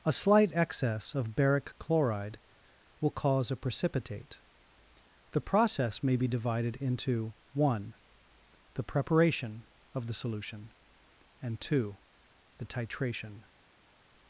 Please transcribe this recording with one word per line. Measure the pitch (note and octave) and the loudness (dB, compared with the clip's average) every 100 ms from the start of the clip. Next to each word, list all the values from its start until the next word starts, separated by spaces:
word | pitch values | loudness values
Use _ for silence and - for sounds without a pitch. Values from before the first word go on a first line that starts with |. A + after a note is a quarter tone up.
A | - | 0
slight | - G3 G#3 G#3 | 0 6 6 6
excess | E3+ E3 - B2 A2 - | 2 0 0 -2 -2 -4
of | C#3 A2+ | -4 -2
baric | A2 C#3 C#3+ - - | 2 4 2 0 -16
chloride | - D#3+ C3 G#2 G2+ A2+ _ - - _ _ _ | 0 2 2 0 -4 -10 _ -20 -20 _ _ _
will | D3+ | -2
cause | - D3 C3+ B2+ | 0 2 2 0
a | |
precipitate. | C3+ C3 - F3+ C3+ - G#2 - - - _ _ - - - _ _ _ | -4 -4 -2 -2 -2 -6 -12 -12 -20 -20 _ _ -20 -20 -20 _ _ _
The | D3 | -2
process | - G3+ A#3 - A#2+ - | 2 2 4 2 -2 0
may | C3 | 0
be | B2+ B2 | 2 2
divided | A#2+ A#2+ A#2 A#2 A2+ | 0 0 0 -2 -2
into | C3+ B2 - A#2 A2 - _ | -2 0 0 0 -2 -8 _
(one) | C#3 D3 A2 G#2+ - _ _ _ - _ - _ | 0 2 2 -6 -16 _ _ _ -20 _ -20 _
the | - | -8
preparation | - D3 - D#3+ E3 - A2+ A2 - _ _ | -2 -2 2 4 4 2 -6 -10 -16 _ _
of | C3+ A#2 | -8 -6
the | |
solution, | A2 A#2+ G#2+ - G#2 A2 _ _ _ _ _ - _ | -6 -4 -6 -8 -12 -16 _ _ _ _ _ -20 _
and | B2 A2+ | -8 -6
(two) | - D3 G#2 G2 _ _ _ _ _ - | 0 0 0 -8 _ _ _ _ _ -14
the | |
titration. | A#2 B2+ A#2 - B2+ A2+ A2 G#2 - _ _ _ _ _ _ _ | -8 -8 -6 -4 -4 -4 -10 -16 -20 _ _ _ _ _ _ _